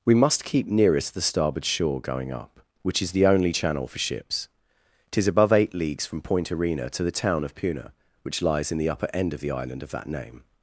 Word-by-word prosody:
We 115 -2 +7
must 140 +6 +5
keep 140 -3 0
nearest 105 -9 +3
the - - -7
Starboard 75 -3 +1
Shore, 65 -2 0
going 65 +1 -5
up, 65 - -11 0.2
which - - 0
is 90 - -3
the 95 +1 +5
only 90 -3 +4
Channel 75 -5 -1
for - - -12
Ships; - - -2 0.6
'Tis 105 -2 +1
above 105 +1 +5
eight 105 -3 +5
Leagues 80 -5 -3
from 80 - -8
Point 90 0 -1
Arena 80 -7 -2
to 90 - -3
the 85 - 0
Town 85 -6 0
of 70 -1 -7
Puna; - - -5 0.3
which - - -4
lies 75 -3 0
in 80 - -2
the 80 0 0
upper 80 - -3
End 90 -3 -1
of 75 - -8
the 75 0 -4
Island 65 0 -6
of 75 - -12
that - - -8
Name. 60 +1 -9
80 Hz, 225 wpm, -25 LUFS, 70-95 Hz, 0.6 s, We